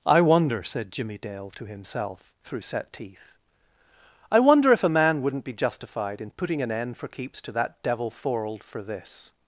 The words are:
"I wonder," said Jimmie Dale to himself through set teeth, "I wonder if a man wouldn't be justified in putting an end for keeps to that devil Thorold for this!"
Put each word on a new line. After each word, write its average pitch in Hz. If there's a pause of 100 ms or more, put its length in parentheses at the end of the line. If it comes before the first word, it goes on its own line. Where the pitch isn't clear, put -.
"I 160
wonder," 156
said 107
Jimmie 110
Dale 98
to -
himself 101 (240)
through 113
set -
teeth, - (960)
"I 220
wonder 269
if 233
a 180
man 160
wouldn't 135
be 127
justified 104
in 107
putting 160
an 117
end 117
for -
keeps -
to -
that 117
devil 117
Thorold 110
for 110
this!" - (160)